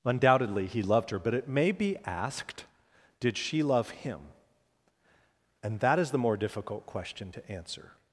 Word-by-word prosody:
Undoubtedly 125 -5 +4
he 105 +4 -3
loved 105 +3 +2
her, 100 - -3
but, 115 +4 -1
it 130 +4 -1
may 145 +7 +3
be 200 -2 -1
asked, - - -6 0.5
did 120 -1 0
she 155 -1 0
love 125 -6 +2
him? - - -9 1.4
and 105 0 -5
that - - +5
is 175 -5 +1
the 145 - +1
more 115 -4 +2
difficult 105 +1 -6
question 100 -3 -9
to - - -15
answer. - - -10
120 Hz, 160 wpm, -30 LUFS, 105-140 Hz, 1.4 s, that